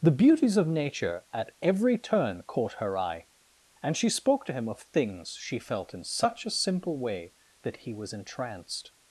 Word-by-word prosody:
The 170 - +10
beauties 260 - +7
of 195 -6 +6
nature 145 - -1
at 115 -1 -4
every 195 +8 +5
turn 195 - +1
caught - - -1
her 100 -3 -3
eye, 85 -3 -3 0.6
and 150 +2 0
she 230 - +3
spoke 270 +5 +3
to - - -4
him 120 -3 -3
of 110 - -7
things 90 -5 -2
she - - -4
felt - - -5
in - - -11
such 235 0 0
a 220 - -4
simple 185 -6 +1
way 90 -9 -5 0.3
that - - -6
he 120 - -9
was 105 -2 -8
entranced. 100 -3 -8
155 Hz, 185 wpm, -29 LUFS, -, 0.6 s, The